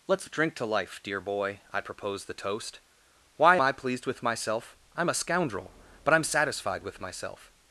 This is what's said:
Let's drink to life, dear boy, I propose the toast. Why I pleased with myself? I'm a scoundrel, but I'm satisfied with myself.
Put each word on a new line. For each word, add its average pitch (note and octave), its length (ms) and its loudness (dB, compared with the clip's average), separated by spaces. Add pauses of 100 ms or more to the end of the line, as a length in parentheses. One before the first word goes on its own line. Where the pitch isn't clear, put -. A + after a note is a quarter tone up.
Let's F#3+ 220 0
drink D#3 260 -2
to B2+ 100 -4
life, G#2+ 380 0
dear G2 180 -2
boy, G2+ 400 -2 (100)
I G2 80 -2
propose G2+ 460 -6
the F#2 80 -10
toast. - 460 -6 (580)
Why E3+ 220 8
I C3+ 140 4
pleased B2+ 320 -4
with B2+ 180 -4
myself? A2+ 540 -2 (180)
I'm E3 140 0
a B2+ 40 0
scoundrel, E3 580 -2 (340)
but C#3+ 80 8
I'm D#3+ 100 6
satisfied C3+ 580 0
with F#2 200 -10
myself. - 500 -10 (180)